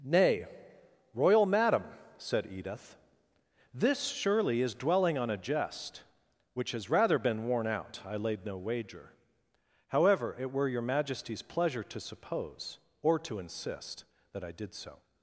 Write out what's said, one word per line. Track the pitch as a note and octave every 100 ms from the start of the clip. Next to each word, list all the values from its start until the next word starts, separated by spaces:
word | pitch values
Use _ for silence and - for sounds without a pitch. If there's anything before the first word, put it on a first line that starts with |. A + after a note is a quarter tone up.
"Nay, | C3+ E3+ F3 G2+ F2+ - - - - _ _
royal | A2+ D#3 A3
madam," | G3 G3+ A#3 A#2+ E2+ - - -
said | - A#2 F#2
Edith, | F#2 F#2 A2 - - _ _ _ _ _ _ _
"this, | B2 A#3 C#4+
surely, | - - G3 G#3+ F3+ A#2+
is | B2+
dwelling | G#2 C3+ F#3 F3+ D3
on | A#2+
a | G2+
jest | G#2 D3 F#2 - - - - _ _ _ _
which | B2 B2
has | A#2 G2+
rather | D#3+ A3 D3
been | A#2+ A2 A#2
worn | B2 A2
out, | G#2+ D2+ -
I | F#2+
laid | G#2+ A2 G#2
no | G2 F#2+
wager, | F#2+ A#2+ G#2 E2+ C#2+ _ _ _ _ _ _ _ _
however | C#3 F3+ F#3 A#2 G#2+
it | C3
were | C3+ C#3
your | B2
Majesty's | A#2+ C#3 D3 C3 - G#2+
pleasure | - - E3+ B2+
to | G#2 A2
suppose, | - A2 - E3 E2 B1+ - - _ _
or | D3+ E3
to | D#3+ G#2+
insist, | F2 - - E2 - - - _ _
that | G2
I | F2
did | E2+ G#2
so." | - - - _ _